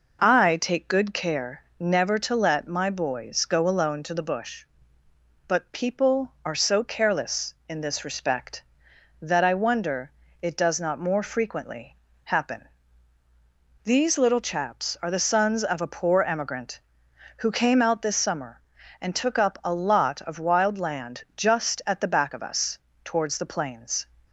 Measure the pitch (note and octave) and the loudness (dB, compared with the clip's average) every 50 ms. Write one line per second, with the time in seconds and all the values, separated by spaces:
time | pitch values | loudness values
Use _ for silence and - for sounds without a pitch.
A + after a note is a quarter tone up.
0 | _ _ _ _ F#3+ G#3+ B3+ B3+ G#3 E3+ E3 E3 - - F3+ E3 - _ F#3 F#3+ | _ _ _ _ 6 6 8 8 8 6 4 2 0 -2 -2 -2 -2 _ 2 2
1 | G#3 G#3 - - - F3 D#3 C#3 B2 B2 C3+ - _ _ _ _ F3 F3 F3+ F3+ | 2 0 -4 -4 -2 -2 -2 -2 -4 -6 -10 -16 _ _ _ _ 0 2 4 4
2 | F#3 F#3+ G#3+ A3 G#3+ - A#3+ A#3 G#3 F3 D3+ C#3+ - - F3 F3 F#3 G3 G3 F#3 | 4 2 0 -2 0 -2 0 2 2 2 2 0 -2 -4 -4 -2 -2 -2 -2 -2
3 | E3+ C#3+ B2+ A#2+ A2+ A2 - - - - F3+ E3 E3 F3+ F#3+ F#3 D#3+ D3+ D3 D3 | -2 -4 -4 -6 -8 -6 -4 -4 -2 0 0 2 2 2 2 2 0 0 -2 -4
4 | D3 - E3+ E3+ D#3+ D#3 C#3+ A#2 A2+ - - - - _ _ _ - _ _ _ | -8 -6 -6 -6 -4 -4 -6 -6 -6 -12 -16 -16 -18 _ _ _ -20 _ _ _
5 | _ _ _ _ _ _ _ _ _ - F#3 F3+ _ _ - - B3 B3 - - | _ _ _ _ _ _ _ _ _ -2 -2 -2 _ _ -8 -4 -4 -4 0 2
6 | C4+ C4 C4 C4+ C4+ - _ _ _ D#3 D#3 - - - G3+ G#3 A#3+ - - - | 2 4 4 2 -2 -6 _ _ _ -6 -2 -2 0 2 2 0 0 -2 -2 0
7 | A3 G#3+ G3 D3+ B2 - - - - - _ _ _ - E3 D#3 D3+ D3 C#3 - | 2 2 2 0 -2 -4 -6 -6 -8 -8 _ _ _ -10 -8 -6 -4 -6 -6 -6
8 | - D3+ - - _ D3 B2+ B2 - - - - _ _ _ _ _ - - - | -8 -8 -10 -4 _ 0 0 0 -4 -12 -18 -18 _ _ _ _ _ -20 -20 -20
9 | _ _ _ _ E3 D3+ F3 F3 F3 F#3 F#3 F#3+ G#3+ A3+ A#3+ A#3 G3 D#3+ C#3 B2+ | _ _ _ _ -2 2 4 4 4 4 2 2 2 0 0 0 -2 -2 -4 -4
10 | B2+ D3 _ _ _ _ _ _ - F3 D#3 - F3+ E3+ D#3 D#3 E3+ D#3+ D3 C3 | -8 -12 _ _ _ _ _ _ -6 -6 -2 2 2 2 2 0 -2 -4 -4 -2
11 | E3+ F3+ F#3+ G#3 G3+ - - A#3 A3+ G#3+ - D#3 C3 - A#2 A#2 A#2+ - _ _ | -2 0 0 0 -2 -2 -4 -4 -4 -2 -4 -10 -10 -10 -14 -14 -14 -18 _ _
12 | _ _ _ _ _ - F#3 D#3+ D3 - A#2+ - - _ _ _ _ _ _ _ | _ _ _ _ _ 0 0 0 0 -2 -12 -12 -12 _ _ _ _ _ _ _
13 | _ _ _ _ _ _ _ _ _ _ _ _ _ _ _ _ _ G#3 B3 C4+ | _ _ _ _ _ _ _ _ _ _ _ _ _ _ _ _ _ 2 4 4
14 | D#4 E4 - D4 C4 A#3 A#3+ A#3+ A#3 - - D#3 C#3 A#2+ A#2+ _ - - - - | 4 2 2 2 4 4 4 2 0 -2 -4 -4 -4 -4 -8 _ -8 -8 -8 -6
15 | - F3 F3+ F#3 - - A3+ A3 G#3+ G#3+ A3 A3+ G#3 F3+ F3 D#3+ E3+ D#3+ - - | -4 -4 -2 -2 0 2 2 4 4 2 2 0 -2 -2 -2 -4 -4 -6 -6 -2
16 | - E3+ F3+ F#3 - D#3+ E3 D#3 C#3+ - C#3 B2+ A#2+ - - - _ _ _ _ | 0 2 4 4 2 0 -2 -4 -4 -6 -8 -8 -10 -12 -18 -20 _ _ _ _
17 | _ _ _ _ - - - - - A3 G#3 - A#3+ A#3+ B3+ B3+ A#3+ A3+ A#3 A3 | _ _ _ _ -20 -20 -12 -2 -2 -2 0 2 2 4 6 6 4 4 2 2
18 | - G#3+ G3+ - - G#3 F3 D3 B2+ A#2 A#2 _ _ _ _ _ - - - _ | 0 -2 -2 0 -2 -2 -2 -4 -8 -14 -16 _ _ _ _ _ -20 -20 -16 _
19 | - F#3 F3 - - B3 - A#3+ G#3 G3 - - - F3 F3 F3 F3 G3 G#3+ G3 | -8 -6 -4 -2 -2 0 2 4 2 2 0 -4 -4 -4 -2 -2 2 4 4 4
20 | D3 B2+ D3 - - - D#3 E3 D#3+ E3+ F3 F3+ F#3+ G3+ G#3 G3 F3+ D#3+ D3 C3+ | 4 2 0 -4 -10 -10 -10 -4 0 2 4 4 4 2 0 -2 -4 -4 -4 -6
21 | B2 A#2+ B2 - - _ _ - - G#3+ A3+ A#3 - - - - - G3+ F#3+ - | -8 -10 -14 -16 -18 _ _ 0 2 2 2 2 0 -4 -6 -4 -4 -4 -2 -2
22 | - F3+ F3+ D#3 C#3+ C#3 - A2+ G#2+ - - - - - - _ _ _ _ _ | -2 0 2 0 0 0 -4 -10 -10 -6 -4 -4 -4 -4 -6 _ _ _ _ _
23 | _ - - E3 D#3 D3 - - F3+ - - F3+ D3+ C3+ A#2+ A2+ A2+ - - - | _ -4 -2 -2 -2 -2 -4 -6 -6 -6 -4 -4 -4 -4 -6 -14 -10 -8 -6 -6
24 | - _ _ _ _ _ | -6 _ _ _ _ _